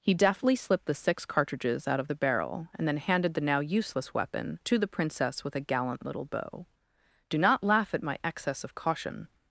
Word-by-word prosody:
He 195 Hz, -, +5 dB
deftly 200 Hz, +8 st, +5 dB
slipped 190 Hz, -7 st, 0 dB
the 150 Hz, -, 0 dB
six 170 Hz, +4 st, 0 dB
cartridges 140 Hz, -5 st, 0 dB
out -, -, +1 dB
of 135 Hz, -, -3 dB
the 150 Hz, +1 st, -3 dB
barrel 140 Hz, +3 st, 0 dB
and -, -, -2 dB
then 150 Hz, 0 st, +1 dB
handed 180 Hz, +2 st, +2 dB
the 160 Hz, -, -1 dB
now 145 Hz, -1 st, +3 dB
useless 195 Hz, +10 st, -2 dB
weapon -, -, -3 dB
to 240 Hz, -, +4 dB
the 205 Hz, -3 st, +1 dB
Princess 155 Hz, -8 st, -2 dB
with 140 Hz, 0 st, -7 dB
a 140 Hz, -, -1 dB
gallant 125 Hz, -3 st, -2 dB
little -, -, -6 dB
bow. -, -, -8 dB, 0.6 s
"Do 155 Hz, -, +1 dB
not 195 Hz, +3 st, +6 dB
laugh 210 Hz, 0 st, +4 dB
at -, -, -2 dB
my 140 Hz, -3 st, -3 dB
excess 150 Hz, -4 st, -3 dB
of -, -, -11 dB
caution 165 Hz, -2 st, -3 dB
155 Hz, 210 wpm, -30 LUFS, 140-190 Hz, 0.6 s, not